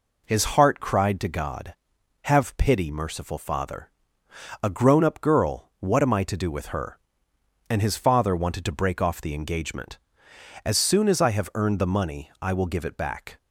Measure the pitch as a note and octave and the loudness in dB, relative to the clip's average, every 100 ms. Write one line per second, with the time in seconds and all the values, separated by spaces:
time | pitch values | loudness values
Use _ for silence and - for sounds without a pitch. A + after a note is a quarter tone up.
0 | _ _ - A2 - - C#3+ - - G2+ | _ _ -2 -2 2 6 6 4 -2 2
1 | G2 G2 F#2+ D#2+ D2 B1+ - - _ _ | 2 0 -4 -4 -6 -8 -14 -18 _ _
2 | _ _ - C#3+ B2+ - - A2+ E2 D2+ | _ _ 2 2 2 0 2 2 0 -6
3 | D#2+ - D#2 D#2 - D2 C#2 - - _ | -8 -8 -10 -10 -6 -6 -6 -10 -16 _
4 | _ _ _ - - - G#2+ E2+ B2 D3+ | _ _ _ -20 -18 -6 -6 4 6 6
5 | D#3+ - D3 D3+ E2 C2 _ _ F#2+ B2 | 4 0 2 2 2 -4 _ _ 0 2
6 | C#3 G#2 F#2+ F2 F2 C#2+ - D#2 A#1+ - | 2 2 0 -2 -4 -4 -6 -8 -8 -14
7 | _ _ _ _ _ _ _ A2+ G#2+ - | _ _ _ _ _ _ _ 0 0 0
8 | C3+ B2 G#2 F2 F2 F#2 F2+ D2+ F#2+ F2+ | 2 4 2 0 -2 -4 -8 -2 -2 0
9 | F2+ - D#2+ D2 D2+ E2 D#2 C2+ - - | -2 -2 -8 -6 -6 -6 -6 -10 -12 -18
10 | _ _ _ - - - - G#2+ - F#3+ | _ _ _ -20 -20 -10 -4 -2 2 2
11 | G#3+ F3+ C#3 G#2 F#2 A2 G#2+ G2 F2+ G2+ | 2 2 2 0 -4 -2 0 2 0 0
12 | F2 D2 C#2+ _ F#2 F#2 F#2 F2 D2+ - | -2 -6 -14 _ -4 -2 -2 -2 -6 -6
13 | D2 - - - _ | -8 -8 -16 -20 _